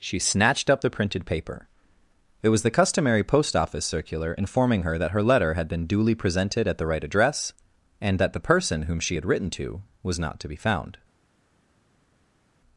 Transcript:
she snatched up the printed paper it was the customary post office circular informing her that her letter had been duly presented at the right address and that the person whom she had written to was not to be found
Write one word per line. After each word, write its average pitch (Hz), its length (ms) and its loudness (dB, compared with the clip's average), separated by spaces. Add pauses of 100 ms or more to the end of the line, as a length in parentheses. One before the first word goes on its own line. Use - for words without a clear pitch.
she - 140 -6
snatched 113 540 4
up 135 120 4
the 131 80 0
printed 98 380 -4
paper - 400 -6 (720)
it 110 80 4
was 110 140 4
the 113 80 2
customary 120 540 4
post - 320 2
office 80 280 -2
circular 80 480 -4
informing 117 500 0
her 82 140 -2
that 82 140 -2
her 104 100 0
letter 104 340 2
had 85 120 -2
been 85 200 -4
duly 107 280 2
presented 98 540 -2
at 82 80 -4
the 80 100 -4
right 78 160 -2
address 101 480 0 (480)
and 98 180 0
that 90 140 2
the 90 80 -6
person 156 440 0
whom 82 180 -4
she 90 160 -4
had 80 100 -4
written 92 260 -2
to 71 300 -8 (220)
was 87 160 -4
not 80 220 -6
to 71 80 -10
be 73 60 -8
found 80 440 -4 (1800)